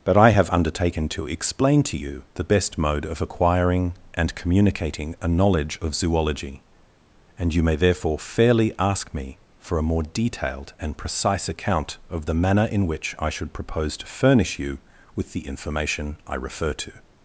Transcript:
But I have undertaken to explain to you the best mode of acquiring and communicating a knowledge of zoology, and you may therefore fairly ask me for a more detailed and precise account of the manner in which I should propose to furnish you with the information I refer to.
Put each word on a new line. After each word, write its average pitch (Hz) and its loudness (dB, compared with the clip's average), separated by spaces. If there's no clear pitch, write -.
But 95 4
I 110 10
have 98 4
undertaken 82 0
to - -6
explain 135 0
to - -4
you 69 -8
the 87 -6
best - 0
mode 73 0
of 80 -6
acquiring 90 2
and 85 0
communicating 85 0
a 82 -2
knowledge 85 2
of 80 -4
zoology, 78 -2
and 85 0
you 85 4
may 80 4
therefore 82 2
fairly 113 2
ask 95 -2
me 67 -10
for - -2
a 78 0
more 82 2
detailed 76 -4
and 76 -8
precise - -2
account 87 -2
of 80 -6
the 82 0
manner 95 4
in 98 0
which 78 -6
I 76 -2
should 76 -8
propose 78 -4
to - -14
furnish 131 2
you 69 -8
with - -6
the 78 -8
information 76 -4
I 71 -8
refer 67 -4
to. - -10